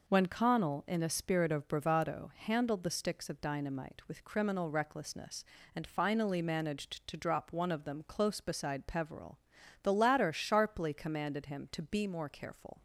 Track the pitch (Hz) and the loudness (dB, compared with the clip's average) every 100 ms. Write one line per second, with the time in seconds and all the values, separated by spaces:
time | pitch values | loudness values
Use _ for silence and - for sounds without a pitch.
0 | _ 190 180 - 233 247 165 143 - 175 | _ 4 4 4 4 4 4 -2 -2 0
1 | 160 - - 185 165 151 - 151 160 160 | 0 -2 2 2 4 0 0 0 2 2
2 | 156 147 - - - 226 247 202 170 - | 2 -4 -10 -10 -2 0 2 0 -2 -2
3 | - 160 - 147 151 147 143 135 135 - | -4 -4 -8 -6 -4 -2 -4 -6 -8 -14
4 | - 156 - 214 208 190 165 151 147 156 | -14 -14 -6 -2 0 0 0 -2 -2 -8
5 | - - - - - - - - 160 - | -10 -10 -10 -14 -14 -20 -12 -10 -6 0
6 | 180 220 214 180 165 160 156 143 - - | 2 2 2 0 0 0 -2 -4 -8 -12
7 | - 160 170 156 - 165 175 160 151 143 | -12 -4 0 0 -2 -2 0 -2 -4 -8
8 | - - 208 - - 156 147 139 - 170 | -8 0 0 2 -6 -4 -4 -4 -4 -4
9 | 160 - 85 - _ - - - 202 202 | -4 -8 -14 -16 _ -20 -20 -4 0 4
10 | 226 269 180 143 - 214 214 - 160 147 | 6 6 4 0 4 4 4 0 -4 -4
11 | 160 156 147 143 143 139 135 - 156 208 | -4 -2 -2 -4 -6 -10 -8 -8 -2 -2
12 | 202 170 147 - - - - - | 0 -4 -6 -8 -12 -12 -18 -16